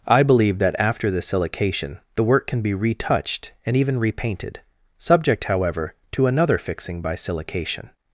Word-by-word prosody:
I 140 - +7
believe 115 -8 +5
that 95 -2 +2
after 110 0 +1
this 90 -2 0
silication 95 -4 -1 0.2
the 115 - +1
work 130 +5 +3
can 125 - -2
be 105 -2 -1
retouched 115 +4 -2
and 115 +3 0
even 135 -2 +1
repainted; 110 -2 -4 0.4
subject, 160 -8 +3
however, 90 -5 -2 0.2
to 135 -1 +3
another 155 +7 +3
fixing 85 -1 -7
by 80 0 -4
silication. 85 -3 -4
110 Hz, 155 wpm, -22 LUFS, 95-125 Hz, 0.4 s, I